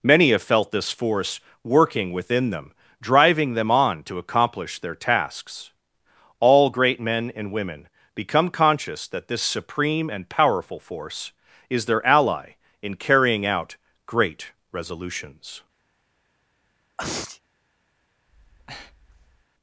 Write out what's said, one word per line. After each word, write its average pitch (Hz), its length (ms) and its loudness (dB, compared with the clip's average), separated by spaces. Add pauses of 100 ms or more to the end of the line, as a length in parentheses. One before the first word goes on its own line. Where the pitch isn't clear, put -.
Many 147 280 6
have 104 100 2
felt 110 300 0
this 101 200 -4
force 107 480 -4 (240)
working 120 480 2
within 120 380 -2
them, 73 240 -8 (280)
driving 143 520 4
them 110 160 -2
on 117 340 2
to 92 140 -10
accomplish 101 640 -2
their 82 160 -10
tasks. - 760 -6 (680)
All 135 320 6
great 127 320 0
men 117 340 -4
and 107 160 -8
women 90 380 -8 (260)
become 151 340 0
conscious 151 600 0
that 90 180 -10
this 117 160 -4
supreme 151 680 -4
and 98 200 -10
powerful 98 500 0
force - 540 -12 (360)
is 120 160 -2
their 110 220 0
ally 127 480 2 (260)
in 101 140 -8
carrying 123 500 2
out 92 300 -2 (320)
great 101 460 -2 (180)
resolutions. 85 920 -12 (4000)